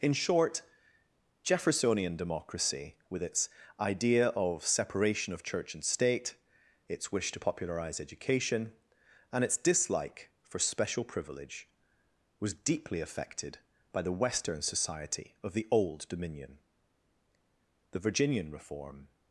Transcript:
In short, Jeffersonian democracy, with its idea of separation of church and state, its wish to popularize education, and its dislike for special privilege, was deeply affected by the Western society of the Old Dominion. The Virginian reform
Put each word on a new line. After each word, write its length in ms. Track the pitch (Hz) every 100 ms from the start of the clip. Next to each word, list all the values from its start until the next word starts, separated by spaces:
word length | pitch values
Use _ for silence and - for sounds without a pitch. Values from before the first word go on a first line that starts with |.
In 120 | 147
short, 500 | 139 - 175 160 - - _ _ _ _ _ _ _
Jeffersonian 720 | - 175 165 - 120 107 90 82
democracy, 800 | 87 80 - 90 - 69 73 - _
with 120 | 92
its 280 | 85 - - - - -
idea 500 | 104 95 120 120 120
of 360 | - 90 82
separation 680 | - - 104 95 107 104 -
of 100 | 87
church 320 | - 90 82
and 80 | 80
state, 540 | - - 123 120 - - _ _ _ _ _
its 240 | 87 -
wish 200 | 98 -
to 80 | -
popularize 600 | - - 87 85 82 76
education, 760 | 73 - - 131 - 113 110 - _ _ _ - _
and 120 | 123
its 120 | 123 -
dislike 760 | 170 170 - 85 73 - - _
for 160 | _ -
special 460 | - - 104 -
privilege, 640 | 117 - 73 69 71 - - _ _ _ _ _ _ _
was 160 | 104
deeply 460 | - - 160 - 87
affected 580 | 78 - 71 - 73 - _ _ _
by 80 | 95
the 120 | 87
Western 500 | 90 123 - - 78
society 760 | - - - 78 76 - - _
of 100 | 104
the 140 | 98 107
Old 360 | 113 90 78 -
Dominion. 520 | 87 85 76 67 71 _ _ _ _ _ _ _ _ _ _ _ _ _
The 80 | 92
Virginian 520 | 107 98 143 123 78
reform 580 | 73 - 73 69 69 69 _ _